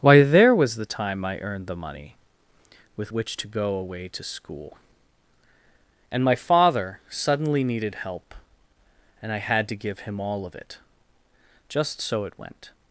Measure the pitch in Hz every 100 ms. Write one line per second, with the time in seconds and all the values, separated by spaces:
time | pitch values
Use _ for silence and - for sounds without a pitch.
0 | 139 143 139 165 240 226 131 113 110 -
1 | 101 98 95 95 104 98 92 87 80 71
2 | 73 _ _ _ _ _ _ - _ -
3 | 104 113 113 - 101 107 104 95 92 90
4 | 90 - - - - 76 76 - _ _
5 | _ _ _ _ _ _ _ _ _ _
6 | _ 127 131 123 - 170 175 123 92 101
7 | _ - - 143 151 143 127 117 107 98
8 | 95 90 _ - _ _ _ _ _ _
9 | _ _ 110 107 98 110 107 104 107 98
10 | - 101 101 104 92 - - - _ _
11 | _ _ _ _ _ _ _ 147 151 -
12 | - 110 98 - 92 - - _ _